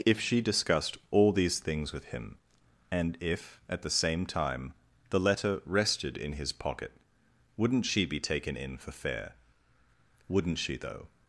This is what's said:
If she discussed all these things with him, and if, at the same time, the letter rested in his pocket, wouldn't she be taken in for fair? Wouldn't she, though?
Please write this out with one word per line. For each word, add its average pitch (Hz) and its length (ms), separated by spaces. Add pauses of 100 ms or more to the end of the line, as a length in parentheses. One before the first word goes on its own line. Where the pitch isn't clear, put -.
If 110 160
she 120 220
discussed 101 560 (140)
all 104 200
these 92 280
things 76 340
with 71 120
him, - 320 (520)
and 85 300
if, - 480
at 90 140
the 78 80
same 85 360
time, 65 460 (380)
the 98 100
letter 98 460
rested 90 500
in 73 180
his 71 200
pocket, - 380 (640)
wouldn't 117 260
she 95 220
be 73 140
taken 73 360
in 65 220
for - 140
fair? - 420 (920)
Wouldn't 87 320
she, 65 180
though? 55 320 (180)